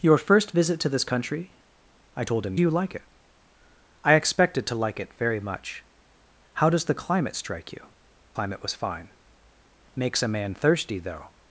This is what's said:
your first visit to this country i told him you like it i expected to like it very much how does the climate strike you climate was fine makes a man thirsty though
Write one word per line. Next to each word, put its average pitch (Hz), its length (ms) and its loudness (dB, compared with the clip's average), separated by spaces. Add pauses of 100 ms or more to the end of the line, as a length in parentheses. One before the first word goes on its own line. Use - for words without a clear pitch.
your 156 140 8
first 208 320 4
visit 170 300 0
to 151 100 -2
this 135 140 0
country 147 500 -4 (600)
i 127 80 -4
told 113 200 0
him 95 160 -4
you 175 80 4
like 175 280 -2
it - 80 -12 (960)
i 151 140 6
expected 156 500 2
to - 80 -4
like 113 240 -2
it - 160 -10
very 113 260 0
much - 440 -8 (680)
how 156 140 2
does 165 180 2
the - 80 0
climate - 420 -2
strike - 360 -10
you - 180 -16 (460)
climate 98 260 -6
was - 100 -6
fine 87 380 -8 (840)
makes 127 280 -2
a 117 60 0
man 104 260 -2
thirsty 147 440 0
though 82 300 -12 (220)